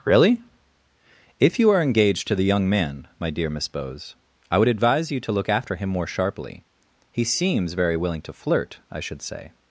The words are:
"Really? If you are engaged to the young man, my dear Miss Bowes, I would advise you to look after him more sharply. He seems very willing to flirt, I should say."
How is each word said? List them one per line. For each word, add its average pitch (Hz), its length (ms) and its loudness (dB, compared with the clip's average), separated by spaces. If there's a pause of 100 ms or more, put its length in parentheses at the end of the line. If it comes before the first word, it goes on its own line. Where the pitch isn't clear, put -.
"Really? 156 380 6 (960)
If 165 200 4
you 226 100 6
are 196 120 4
engaged 107 460 2
to 107 80 0
the 95 80 0
young 98 260 2
man, 80 380 -2 (120)
my 85 100 -4
dear 80 200 -2
Miss 73 180 -4
Bowes, 69 480 -10 (340)
I - 80 2
would 110 100 4
advise 120 440 0
you 135 100 -4
to - 100 -6
look 101 180 -2
after 107 260 -2
him 95 140 -4
more 90 180 -2
sharply. 85 560 -6 (480)
He 120 120 -2
seems 110 500 -2
very 87 240 0
willing 82 260 -4
to - 100 -14
flirt, - 460 -4 (100)
I 85 100 -8
should - 220 -10
say." - 300 -14 (180)